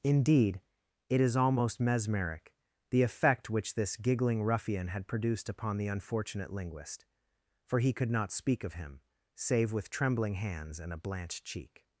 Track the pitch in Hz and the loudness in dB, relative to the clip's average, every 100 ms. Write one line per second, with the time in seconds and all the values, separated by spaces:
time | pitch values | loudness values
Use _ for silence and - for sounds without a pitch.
0 | 139 143 131 151 104 92 _ _ _ _ | 4 4 6 6 6 2 _ _ _ _
1 | _ 127 131 127 131 131 120 - 120 120 | _ 2 4 4 4 4 0 2 2 2
2 | 107 104 87 80 - _ _ _ _ 127 | 0 0 -2 -4 -14 _ _ _ _ 2
3 | 123 - 151 123 - 110 - - 101 - | 2 4 2 2 0 -2 -2 -4 -4 -2
4 | 113 123 123 113 107 113 - 98 90 98 | 0 2 2 0 0 0 -2 -4 -4 -6
5 | 95 113 117 110 - 95 110 101 101 101 | -6 -2 -2 -2 -6 -6 -4 -2 -2 -4
6 | - 113 104 101 87 98 87 78 73 - | -4 -4 -4 -8 -6 -8 -8 -10 -14 -16
7 | _ _ _ _ _ _ _ 127 131 117 | _ _ _ _ _ _ _ 0 0 0
8 | 117 117 101 - - 123 95 90 76 67 | 0 0 -2 -4 0 0 -2 -8 -12 -14
9 | _ _ _ - - 120 113 110 - - | _ _ _ -10 0 2 2 -2 -6 -2
10 | 135 120 110 95 107 82 78 80 82 82 | 0 2 0 -2 -4 -6 -8 -8 -8 -6
11 | 98 95 87 - - - 62 - _ _ | -6 -6 -8 -10 -10 -10 -12 -20 _ _